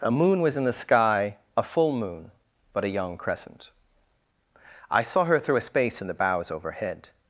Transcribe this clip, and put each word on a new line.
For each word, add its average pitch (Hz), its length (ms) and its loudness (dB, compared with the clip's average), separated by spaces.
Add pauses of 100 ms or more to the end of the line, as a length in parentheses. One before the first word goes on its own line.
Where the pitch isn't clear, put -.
A 107 60 0
moon 175 320 2
was 151 160 0
in 135 60 0
the 123 100 2
sky, 107 640 2 (180)
a 117 60 4
full 160 320 0
moon, 90 380 -6 (420)
but 101 120 -2
a 101 40 -2
young 92 300 -4
crescent. - 520 -8 (1200)
I 113 120 2
saw 180 220 0
her 165 140 2
through 139 180 0
a 117 40 4
space 123 400 -2
in 101 60 -8
the 87 80 -6
boughs 92 360 0
overhead. 82 600 -8 (200)